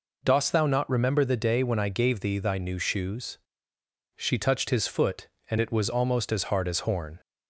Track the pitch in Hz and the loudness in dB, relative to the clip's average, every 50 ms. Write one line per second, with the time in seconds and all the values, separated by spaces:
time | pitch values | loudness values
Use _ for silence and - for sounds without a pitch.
0 | _ _ _ _ - 135 131 143 - - - 165 156 147 135 135 - - 131 120 | _ _ _ _ 2 4 4 4 2 2 2 2 4 4 2 0 2 0 0 2
1 | 120 127 143 143 139 120 127 113 117 113 117 123 131 120 117 107 104 104 95 - | 2 2 2 2 2 2 0 0 2 2 2 2 2 0 0 0 0 0 0 2
2 | 120 127 123 101 - 104 98 101 95 104 98 95 92 90 92 87 - - - 101 | 2 2 0 0 -2 -2 -2 0 0 -2 -2 -2 -2 -4 -4 -2 -2 -2 -2 -2
3 | 90 92 101 123 - - - _ _ _ _ _ _ _ _ _ _ _ _ _ | -2 -4 -4 -6 -8 -10 -12 _ _ _ _ _ _ _ _ _ _ _ _ _
4 | _ _ _ - - - - 110 - 135 135 127 - - 131 113 - - - - | _ _ _ -8 -2 -2 -2 0 2 0 0 0 0 -2 0 0 -2 -2 0 0
5 | 143 104 - - - _ _ _ _ - 117 110 117 - 117 110 104 104 120 123 | 0 0 0 -4 -14 _ _ _ _ -2 0 0 0 0 0 0 0 0 0 0
6 | 123 127 127 120 - - 113 98 - - 104 95 92 90 87 - - 117 101 87 | 0 2 0 0 0 -2 -2 -4 0 0 0 0 0 0 -4 -2 -2 -2 -2 -2
7 | 80 76 80 - _ _ _ _ _ | -4 -8 -12 -16 _ _ _ _ _